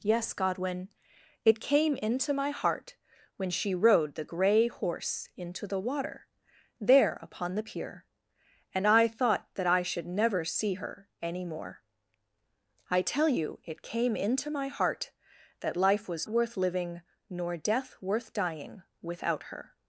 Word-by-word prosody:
"Yes, 225 +2 +2
Godwin; 185 -1 -2 0.6
it 220 0 +7
came 290 +4 +3
into 255 +6 0
my 280 0 0
heart 395 +11 -2 0.4
when 190 -2 -3
she 190 +2 0
rode 175 -7 +5
the 155 - -5
grey 200 +8 +4
horse 175 -7 -3
into 180 +3 -7
the 195 -1 -2
water, 265 +7 -4 0.5
there 255 +5 +6
upon 175 +2 -6
the 210 - -1
pier, 220 - -8 0.7
and 190 +2 +1
I 225 +1 +7
thought 225 -3 +1
that 185 -2 -1
I 180 +1 +5
should 175 -2 -3
never 185 -1 +1
see 190 +3 0
her 200 0 -9
any 170 +2 -4
more. 160 -2 -8 1.1
I 180 0 +4
tell 300 +10 +2
you 165 - -1
it 160 -2 -9
came 235 0 0
into 260 +8 0
my 275 -2 -2
heart 280 - -1 0.5
that - - -3
life 195 +3 +3
was 165 -2 -3
worth 235 0 0
living 180 -2 -1 0.3
nor 175 -1 -4
death 230 - -1
worth 215 +4 -2
dying 175 -1 -4 0.2
without 175 0 -3
her." - - -12
195 Hz, 150 wpm, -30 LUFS, 180-230 Hz, 1.1 s, it